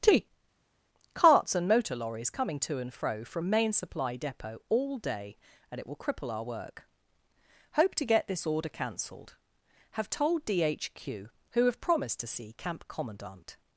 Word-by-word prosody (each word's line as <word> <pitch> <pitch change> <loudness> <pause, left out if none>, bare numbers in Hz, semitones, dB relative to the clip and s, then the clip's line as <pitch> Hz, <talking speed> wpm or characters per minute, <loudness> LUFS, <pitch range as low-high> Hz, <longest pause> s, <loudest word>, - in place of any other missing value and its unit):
T. 425 - +7 0.9
carts 320 - +8
and 180 +1 +1
motor 220 - +4
lorries 115 0 -3
coming 255 - -3
to 135 +2 0
and 125 0 -6
fro 110 -1 -3
from 170 +9 -4
Main 220 +1 +3
Supply 135 -10 -1
depot 120 -5 -8
all 270 +3 +1
day, 100 - -5 0.3
and - - -8
it - - -9
will - - -8
cripple 120 - -4
our 110 +1 -4
work. 115 -1 -9 0.9
Hope 330 +5 +5
to 290 - +1
get 225 -2 +4
this 190 -4 -3
order 155 0 -1
cancelled. - - -7 0.6
Have 220 -2 -4
told 310 +2 +1
D 185 -5 +1
H 150 -1 -1
Q, 105 +2 -9 0.2
who 240 +1 +4
have 245 -1 +2
promised 335 -4 +1
to 120 - -8
see 115 -1 -7
Camp 170 +2 -7
Commandant. 100 -5 -9
160 Hz, 170 wpm, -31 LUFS, -, 0.9 s, carts